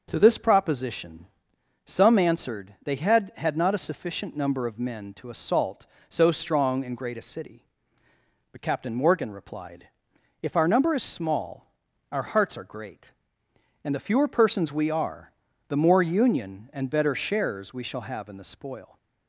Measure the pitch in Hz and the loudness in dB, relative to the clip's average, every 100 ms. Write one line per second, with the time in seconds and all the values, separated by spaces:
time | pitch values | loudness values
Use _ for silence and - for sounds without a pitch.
0 | - 160 208 - - 196 190 131 123 - | -4 6 6 6 2 2 2 -4 -4 -8
1 | 85 78 90 _ _ _ _ _ - - | -12 -16 -20 _ _ _ _ _ -10 4
2 | 202 226 170 165 - 107 98 - - 135 | 6 8 4 2 -2 -8 -12 -12 -6 -2
3 | 175 226 190 - 160 147 180 202 - 151 | 2 2 2 -4 -2 0 0 0 -6 -8
4 | 175 - 190 147 143 135 120 110 123 110 | -6 -6 -6 -4 -2 0 -4 -4 -6 -6
5 | 101 101 123 110 - 170 101 101 - _ | -12 -14 -14 -12 -2 0 0 -6 -20 _
6 | _ - 170 160 - 156 131 131 127 120 | _ 4 4 4 -2 0 2 -2 -4 -6
7 | 127 113 - 170 151 117 _ _ _ _ | -8 -8 -10 -12 -12 -16 _ _ _ _
8 | _ _ _ _ _ - - 139 131 117 | _ _ _ _ _ -8 -4 -4 -4 0
9 | 151 180 120 101 - 104 87 87 - _ | 2 2 -2 -10 -14 -14 -12 -16 -20 _
10 | _ _ _ _ 151 175 160 226 330 302 | _ _ _ _ -2 2 4 4 2 0
11 | - - 160 139 87 - _ _ _ _ | -4 -6 -4 -4 -4 -14 _ _ _ _
12 | _ 139 - 214 202 - 98 107 107 82 | _ -6 0 2 2 -4 -12 -12 -14 -16
13 | - _ _ _ _ _ _ _ 147 143 | -20 _ _ _ _ _ _ _ -4 -4
14 | - 233 285 - 220 - 156 147 156 156 | 0 2 2 4 4 4 -2 0 0 0
15 | 117 80 - _ _ _ _ 143 165 185 | -4 -6 -18 _ _ _ _ 2 6 6
16 | 170 180 254 156 98 98 110 143 131 151 | 4 4 4 2 -2 -12 -12 -6 -2 0
17 | 147 131 - 214 160 98 95 127 120 131 | 0 0 -2 -2 -2 -6 -10 -10 -8 -8
18 | 104 120 101 98 95 - 139 120 92 _ | -8 -10 -10 -14 -14 -12 -12 -12 -14 _
19 | _ _ | _ _